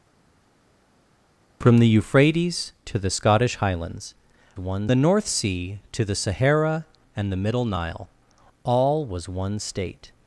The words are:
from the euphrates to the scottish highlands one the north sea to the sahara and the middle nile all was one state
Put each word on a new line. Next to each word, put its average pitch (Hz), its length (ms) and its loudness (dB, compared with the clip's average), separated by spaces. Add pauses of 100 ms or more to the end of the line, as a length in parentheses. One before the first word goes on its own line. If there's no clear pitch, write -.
(1600)
from 120 160 8
the 117 100 8
euphrates 156 840 2 (140)
to - 120 -8
the 95 140 -2
scottish 117 460 2
highlands 92 580 -6 (420)
one 95 300 -6
the 127 80 2
north 175 320 2
sea 92 520 -6 (120)
to 110 140 -2
the 101 80 -4
sahara 151 720 0 (280)
and 104 160 -4
the 95 60 -4
middle 113 300 -2
nile 90 420 -6 (560)
all 135 400 0
was 90 240 -8
one 95 300 -4
state - 540 -10 (140)